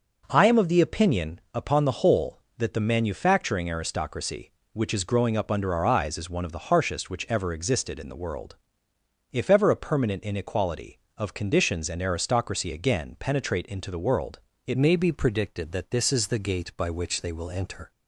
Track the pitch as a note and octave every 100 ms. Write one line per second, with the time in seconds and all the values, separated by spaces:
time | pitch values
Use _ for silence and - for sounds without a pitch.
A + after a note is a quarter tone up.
0 | _ _ - C#3 G#3 A#3 F3 F3 D#3+ -
1 | G#3+ G#2 D#2+ F2+ _ B2 - D3 D3 -
2 | F#3 G#2 C2+ - _ - A2+ A2+ G#2+ A#2
3 | A2+ - F3+ F#3+ - G2 E2+ E2 D#2 F#2+
4 | D#2 E2 - A#1+ - _ _ G#2+ A2 G#2+
5 | F2 A#2+ A#2+ A2 - G#2 F#2+ E2+ F#2+ B2
6 | D2+ D#2 E2+ F2 F2 E2 - F3 - D2
7 | - F2+ - A2+ F#2 D#2+ F2+ B2 - D2
8 | C#2 C2+ F2 C#2 G1+ - _ _ _ _
9 | _ _ _ B2+ - G3+ G3 A2+ - D3
10 | A2+ G2 G#2 G2+ - A2+ F#2 D#2+ G#1+ -
11 | _ - - - G2+ D#3 F3+ F2 D#2+ E2+
12 | F#2 E2+ - A#2+ - - F2+ D2 A2 G2
13 | C2 - - C#3 - F#2+ - F#2+ F#2+ F2
14 | G2 A2 D2 - _ _ - B2+ D3 F3+
15 | F3 D3+ C3 G#2 G2+ - E2 F#2 - B2
16 | - B2+ G#2+ A#2 G2+ F#2 E2+ - F2 E2+
17 | F2 - F2 E2 E2+ F#2 F#2 - - _